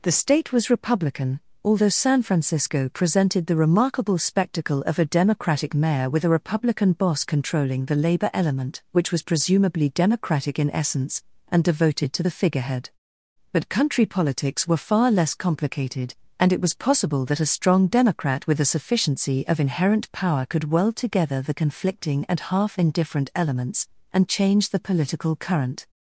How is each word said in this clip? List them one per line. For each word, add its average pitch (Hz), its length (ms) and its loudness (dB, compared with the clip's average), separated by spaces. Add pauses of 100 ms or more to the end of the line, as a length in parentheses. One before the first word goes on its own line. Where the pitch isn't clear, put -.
The 175 80 0
State - 400 0
was 240 200 0
Republican, 147 680 -2 (220)
although 208 300 2
San 262 300 2
Francisco 151 680 0
presented 185 560 0
the 165 100 0
remarkable 185 640 2
spectacle 160 680 -2
of 170 120 0
a 170 80 2
Democratic 170 720 0
mayor 143 340 0
with 151 160 -2
a 170 40 2
Republican 202 640 0
boss 170 300 -2
controlling 139 600 -2
the 147 100 -2
labor 170 380 0
element, 135 480 -2 (120)
which 175 180 2
was 170 100 -2
presumably 175 680 0
democratic 175 680 0
in 147 140 0
essence, 143 500 -4 (300)
and 170 120 2
devoted 156 500 0
to - 100 -4
the 170 100 0
figurehead. 131 600 -4 (600)
But - 160 -2
country 254 380 2
politics 143 640 -2
were 165 180 0
far 233 240 2
less 175 240 2
complicated, 135 800 -4 (240)
and 185 140 4
it 180 80 0
was 180 140 0
possible 151 500 0
that 147 160 -2
a 151 140 0
strong 185 340 4
Democrat 175 580 0
with 147 140 2
a 139 100 2
sufficiency 139 800 -2
of 160 100 2
inherent 175 540 0
power 151 320 0
could 151 260 -2
weld 190 240 2
together 156 460 -2
the 139 180 -4
conflicting 147 720 -2
and 175 100 0
half 196 400 -2
indifferent 160 560 0
elements, 131 540 -2 (240)
and 190 160 4
change 196 400 2
the 190 100 -2
political 160 560 -2
current. 143 520 -4 (200)